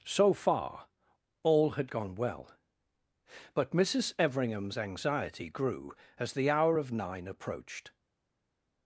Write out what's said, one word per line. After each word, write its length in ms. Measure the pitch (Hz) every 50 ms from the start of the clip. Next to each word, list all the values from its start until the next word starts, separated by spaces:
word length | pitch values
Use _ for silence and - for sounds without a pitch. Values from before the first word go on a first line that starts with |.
| _
So 300 | - - - 202 202 175
far, 540 | - - 190 160 113 73 - - - - _ _ _ _ _ _ _ _ _ _ _ -
all 280 | 160 156 151 156 151
had 200 | - 156 139 127
gone 260 | - 120 104 95 92
well; 380 | 95 120 117 85 67 65 - - _ _ _ _ _ _ _ _ _ _ _ _ _ _ _ - - - - _
but 220 | 156 131 - -
Missus 400 | 165 190 180 - 269 220 - -
Everingham's 600 | - 170 147 127 135 127 117 110 104 101 98 95
anxiety 720 | 117 107 98 92 - - 151 143 143 98 85 - - 90 82
grew 440 | - - 135 127 95 67 69 69 - _ - - _
as 180 | - 120 117 -
the 140 | 143 131 143
hour 300 | 147 151 160 165 165
of 160 | 156 143 127
nine 340 | 117 110 98 90 92 92 90
approached. 680 | 92 95 _ - - 90 - - - - - _ - _ _ _ _ _ _ _ _ _ _ _ _ _ _ _ _ _ _ _